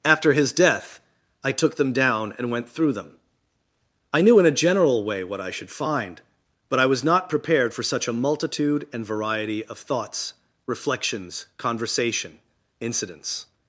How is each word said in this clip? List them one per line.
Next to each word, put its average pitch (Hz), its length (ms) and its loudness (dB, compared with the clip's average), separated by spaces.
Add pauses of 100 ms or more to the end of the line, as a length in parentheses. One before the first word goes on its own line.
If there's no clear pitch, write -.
After 156 300 4
his 139 180 2
death 151 480 2 (440)
I 135 80 -2
took 147 240 0
them 135 180 0
down 117 440 0
and 123 140 -4
went 120 180 -4
through 156 240 0
them. 92 240 -10 (960)
I 151 80 4
knew 220 180 8
in 180 60 6
a 160 60 8
general 147 520 2
way 101 200 -4
what 95 160 -6
I 92 120 -6
should - 180 -12
find, 131 520 -6 (480)
but 131 100 2
I 131 60 4
was 131 180 0
not 175 260 0
prepared 139 440 0
for 120 120 -8
such - 240 -4
a 117 60 -4
multitude 147 800 -2
and 113 120 -8
variety 107 600 -4
of 117 120 -14
thoughts, - 560 -6 (320)
reflections, 113 840 -6 (100)
conversation, 117 840 -4 (400)
incidents. 101 680 -8 (200)